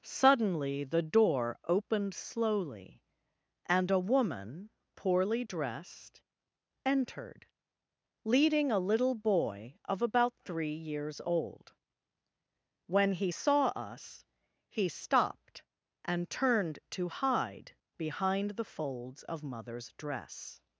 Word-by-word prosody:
Suddenly 180 - +4
the 165 +5 0
door 150 - +3
opened 200 +2 0
slowly 195 - -3 0.6
and 180 +1 +3
a 190 - +5
woman 185 - -1 0.3
poorly 190 +5 +1
dressed 170 - -7 0.6
entered, 265 -2 -2 0.8
leading 290 +4 +4
a 205 - +3
little 220 +7 +2
boy 170 - -1
of 195 - -3
about 240 +1 +3
three 165 -4 -3
years 150 -1 -6
old. 170 -2 -3 1.1
When 195 +2 +4
he 185 0 -1
saw 285 - +3
us - - -10 0.5
he 205 -5 0
stopped 165 - 0 0.4
and 175 0 -2
turned 215 - +1
to 180 -2 -3
hide 265 +8 -1 0.2
behind 190 +6 -1
the 225 +2 -5
folds 130 -5 -7
of 165 -2 -7
mother's 120 -3 -9
dress. 145 -2 -8
185 Hz, 105 wpm, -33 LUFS, 150-220 Hz, 1.1 s, a